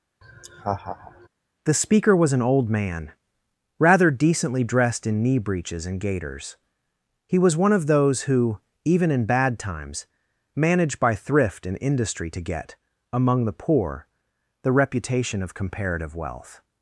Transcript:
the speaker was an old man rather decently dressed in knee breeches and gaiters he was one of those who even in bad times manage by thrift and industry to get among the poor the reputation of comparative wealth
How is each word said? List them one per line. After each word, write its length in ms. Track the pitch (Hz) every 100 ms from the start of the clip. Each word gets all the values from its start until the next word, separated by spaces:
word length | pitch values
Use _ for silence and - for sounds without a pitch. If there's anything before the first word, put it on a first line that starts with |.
| _ _ - - - - 104 98 95 - - - - _ _ _ -
the 80 |
speaker 420 | 147 - 214 220 185
was 160 | 160
an 100 | 131
old 280 | 120 135 113
man 420 | 107 101 82 76 _ _ _ _ _ _ _
rather 320 | 160 185 175
decently 540 | 123 151 170 151 127
dressed 420 | 117 123 120 113 113
in 160 | 107
knee 160 | 120 131
breeches 480 | 101 92 - 85 87
and 140 | 95
gaiters 560 | 101 92 76 69 - - _ _ _ _ _ _ _
he 140 | 185
was 160 | 180 156
one 160 | 196
of 160 | 208 151
those 340 | 151 143 131
who 380 | - 127 120 104 _ _
even 260 | 147 175 175
in 160 | 135 107
bad 320 | 123 131 113
times 480 | 104 80 71 71 - _ _ _ _
manage 460 | - 160 180 160 -
by 160 | 123 107
thrift 500 | - 147 110 - 92
and 100 | 95
industry 480 | 135 139 110 - 85
to 100 | 92
get 360 | 85 80 - - _ _ _
among 320 | 123 127 127
the 80 | 113
poor 540 | - - 147 85 67 - _ _ _ _ _
the 100 | 131
reputation 680 | 131 135 123 - 127 120 101
of 140 | 92 -
comparative 580 | 95 - 98 85 80
wealth 480 | 82 73 62 - - _ _